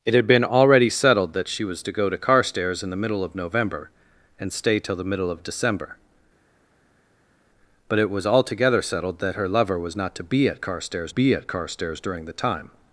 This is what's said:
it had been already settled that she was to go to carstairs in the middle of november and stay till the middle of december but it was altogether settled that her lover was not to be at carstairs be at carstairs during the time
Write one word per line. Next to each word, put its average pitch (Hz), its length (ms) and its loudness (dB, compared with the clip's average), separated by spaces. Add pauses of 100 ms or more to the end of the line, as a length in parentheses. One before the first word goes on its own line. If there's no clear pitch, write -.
it 113 80 2
had 120 120 6
been 120 180 6
already 127 460 6
settled 104 440 2
that 92 140 -4
she - 160 -6
was 90 200 -6
to - 80 -6
go 101 180 -2
to 87 80 -4
carstairs 92 640 0
in 98 80 -6
the 92 60 -6
middle 104 280 -4
of 87 120 -8
november 90 560 -4 (480)
and 95 120 -6
stay 110 280 0
till 101 160 -6
the 90 80 -8
middle 92 260 -2
of 85 140 -8
december - 540 -4 (1900)
but 110 120 2
it 107 100 2
was 98 160 -4
altogether 120 560 2
settled 87 380 -4
that 95 160 -4
her 101 120 -4
lover 95 300 0
was 85 180 -6
not 95 200 -6
to - 80 -10
be 131 240 0
at - 140 -4
carstairs 85 500 -8
be 127 240 2
at 87 140 -2
carstairs 82 520 -6
during 87 240 -8
the 82 80 -12
time - 380 -4 (220)